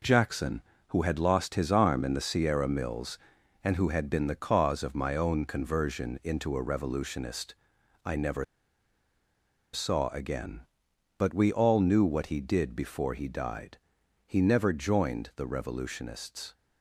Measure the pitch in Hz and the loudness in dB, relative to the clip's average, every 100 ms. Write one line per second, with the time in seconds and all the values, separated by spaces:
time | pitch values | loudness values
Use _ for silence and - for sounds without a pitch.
0 | - 123 107 - 71 58 _ _ _ 92 | 6 4 4 -2 -4 -4 _ _ _ 0
1 | 85 76 87 92 - - 82 101 101 65 | 2 2 4 4 2 -2 2 4 4 2
2 | 67 67 - 90 78 73 69 69 62 58 | 0 -2 -2 0 0 2 0 -2 -4 -6
3 | 64 - - _ _ _ 98 90 87 82 | -10 -14 -18 _ _ _ -2 0 0 0
4 | 73 78 73 73 - 104 73 71 69 71 | 0 0 0 -4 2 2 2 0 -4 -4
5 | 67 73 85 80 73 71 65 80 73 67 | -2 0 0 0 -2 -4 -2 -2 -2 -4
6 | 64 62 82 78 80 67 64 69 69 67 | -8 -6 -4 -4 -2 -4 -2 -4 -2 -4
7 | 67 - 62 - - - _ _ _ _ | -4 -8 -8 -8 -12 -16 _ _ _ _
8 | - 76 73 69 67 _ _ _ _ _ | -6 -2 -2 -2 -6 _ _ _ _ _
9 | _ _ _ _ _ _ _ - - 82 | _ _ _ _ _ _ _ -8 -2 0
10 | 65 71 69 67 57 53 - _ _ _ | 0 -4 -6 -6 -6 -12 -18 _ _ _
11 | _ _ 98 95 104 107 113 110 90 107 | _ _ 0 4 2 4 4 6 6 6
12 | 95 76 - 76 67 95 71 60 71 - | 4 2 -2 -6 0 0 0 -4 -6 -4
13 | 67 64 69 64 62 55 58 - _ _ | -4 -4 -6 -6 -6 -8 -14 -20 _ _
14 | _ _ _ 98 95 120 101 76 98 104 | _ _ _ 2 4 4 2 0 2 2
15 | 78 58 - - 65 65 64 62 64 - | 2 -2 -8 -8 -4 -4 -4 -6 -6 -8
16 | 60 55 - - - _ _ _ | -10 -12 -14 -14 -16 _ _ _